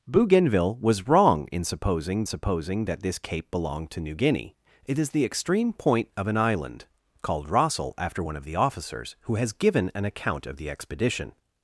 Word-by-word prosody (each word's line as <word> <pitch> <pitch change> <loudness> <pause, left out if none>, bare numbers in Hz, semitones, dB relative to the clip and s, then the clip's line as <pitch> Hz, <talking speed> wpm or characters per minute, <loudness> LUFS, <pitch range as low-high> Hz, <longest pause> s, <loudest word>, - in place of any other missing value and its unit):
Bougainville 165 - +5
was 110 -4 +2
wrong 75 -2 +7
in 85 0 -3
supposing 95 +4 -2
supposing 95 +2 -3
that 95 +1 -5
this 95 -1 -2
cape 80 -1 -7
belonged 80 -3 -4
to - - -9
New 75 -2 -7
Guinea; - - +1 0.3
it 135 +3 -2
is 155 -3 +1
the 150 0 +2
extreme 220 +6 0
point 115 - +1
of 100 +2 -3
an 110 - 0
island, 105 - 0 0.4
called 75 0 -3
Rossel - - +2
after - - -4
one 80 -1 -6
of 70 - -10
the 80 +3 -10
officers - - -2
who 115 - -4
has 120 -1 0
given 190 - +2
an 100 0 -3
account 105 - -4
of - - -10
the - - -8
expedition. - - -3
95 Hz, 185 wpm, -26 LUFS, 80-115 Hz, 0.4 s, wrong